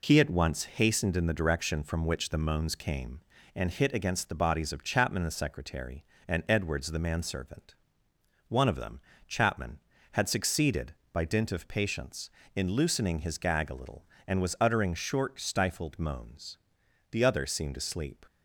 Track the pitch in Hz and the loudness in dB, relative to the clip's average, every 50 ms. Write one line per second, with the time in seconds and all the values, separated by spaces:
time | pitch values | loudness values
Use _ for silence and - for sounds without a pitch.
0 | - - 143 151 147 - 90 87 85 82 - - - - - - 113 113 107 - | 8 8 8 8 8 6 4 4 4 4 4 0 -6 -8 2 4 4 4 4 2
1 | - 101 85 90 85 82 78 78 80 80 82 82 - - 82 76 76 - - 82 | 0 2 2 2 2 2 2 2 4 4 4 2 2 -2 -2 -2 -2 -2 -2 -2
2 | 82 80 82 - - - - 78 78 78 78 78 80 78 - _ - 90 76 67 | 0 0 0 0 -2 -4 -2 0 0 0 0 0 0 -2 -4 _ -6 -6 -4 -4
3 | 62 58 64 - _ _ _ - - - _ - 92 90 - - - - - 107 | -6 -8 -12 -14 _ _ _ -20 -20 -14 _ -2 -2 -2 0 0 0 0 0 0
4 | 90 92 90 - - _ - 76 85 82 80 80 78 76 - 65 - - - 123 | -2 -2 -2 -2 -6 _ -2 0 2 2 2 0 0 -4 -6 -8 -8 -2 2 2
5 | 123 - - 95 85 80 - - 80 71 - - 67 - - 67 64 62 65 69 | 2 2 0 -2 -2 -2 -2 -4 -6 -6 -6 -10 -12 -10 -8 -8 -8 -8 -12 -14
6 | _ _ _ _ - - 85 85 - - 110 110 92 80 76 69 67 82 80 80 | _ _ _ _ -4 -2 -2 -2 2 2 2 2 2 0 -2 -2 -2 -4 -2 -2
7 | 82 85 82 85 85 - - 67 67 - - - _ - _ _ _ _ _ _ | 0 0 0 -2 -2 -4 -8 -8 -10 -10 -16 -18 _ -20 _ _ _ _ _ _
8 | _ _ _ _ _ _ _ _ _ _ 107 123 135 127 82 65 57 53 57 65 | _ _ _ _ _ _ _ _ _ _ 2 4 4 4 2 0 -6 -10 -10 -14
9 | _ - - - - _ - - 113 101 - - 65 58 71 - _ _ _ _ | _ -20 -20 -20 -14 _ 0 2 2 2 2 0 -10 -10 -12 -16 _ _ _ _
10 | _ _ - 104 104 - - 110 - - - - 151 147 107 73 60 - - _ | _ _ -2 -2 0 0 -2 0 0 0 2 2 2 2 2 0 -6 -6 -14 _
11 | _ _ - 85 82 80 110 107 110 - 98 85 - _ - 107 101 98 - - | _ _ -2 -2 0 0 0 0 0 0 -4 -6 -6 _ -2 -2 -2 -2 -2 -8
12 | 62 - - - - - _ - - - _ 98 95 90 98 127 160 175 - - | -10 -12 -12 -14 -14 -14 _ -20 -20 -8 _ -2 0 2 2 2 2 2 2 0
13 | 113 90 82 78 73 85 76 - - 87 80 78 78 73 71 65 - - - - | 0 0 0 0 -2 -4 -6 -2 0 0 0 0 0 -2 -6 -12 -12 -14 -16 -18
14 | - _ _ - - - 95 92 92 90 - - 117 117 117 113 104 90 85 - | -20 _ _ -20 -6 -2 0 0 0 0 2 2 2 2 4 2 0 0 -2 -4
15 | - - - 135 135 - - - - - - 101 95 92 - - 87 76 - - | -4 -2 0 0 -2 -2 -4 -8 -10 -4 0 0 0 0 0 -6 -10 -10 -6 -4
16 | 82 76 69 62 58 57 60 - - - - _ _ _ _ _ _ _ _ _ | -4 -4 -4 -6 -10 -16 -18 -16 -16 -18 -18 _ _ _ _ _ _ _ _ _
17 | _ _ - 113 120 131 101 76 67 - - - 80 71 67 - - - - 87 | _ _ 0 2 2 4 4 2 -4 -2 -4 -4 -4 -4 -4 -6 -8 -6 -6 -6
18 | 76 67 - _ - _ _ _ | -6 -6 -8 _ -20 _ _ _